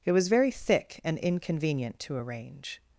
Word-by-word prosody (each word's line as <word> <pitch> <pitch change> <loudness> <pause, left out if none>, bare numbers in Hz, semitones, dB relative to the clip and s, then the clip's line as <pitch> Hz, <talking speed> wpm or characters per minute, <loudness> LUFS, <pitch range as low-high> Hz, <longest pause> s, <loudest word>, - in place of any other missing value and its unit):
It 180 - +2
was 185 0 +4
very 255 +3 +6
thick 220 -4 0
and 160 0 -1
inconvenient 160 - -2
to 140 - -6
arrange. 120 -1 -9
165 Hz, 160 wpm, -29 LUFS, 130-185 Hz, -, very